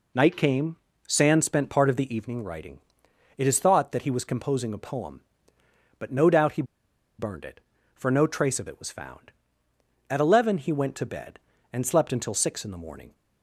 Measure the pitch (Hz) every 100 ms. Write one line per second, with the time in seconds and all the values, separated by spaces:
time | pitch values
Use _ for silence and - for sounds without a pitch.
0 | _ 123 151 - 147 131 160 165 _ _
1 | - - 147 160 - 151 135 - 139 127
2 | 131 113 123 120 101 80 73 67 _ _
3 | _ _ _ - 139 127 185 185 143 123
4 | 143 123 - 123 - 135 117 104 - 131
5 | 82 65 _ _ _ _ _ _ _ _
6 | 113 131 170 165 151 - 135 _ _ _
7 | _ - 107 85 67 - _ _ _ _
8 | 131 135 156 - 143 - 92 71 - -
9 | 67 64 _ _ _ _ _ _ _ _
10 | _ 139 151 220 226 190 170 147 139 -
11 | 123 80 - - _ _ _ 123 123 165
12 | 151 123 113 104 156 - 107 87 82 71
13 | 60 _ _ _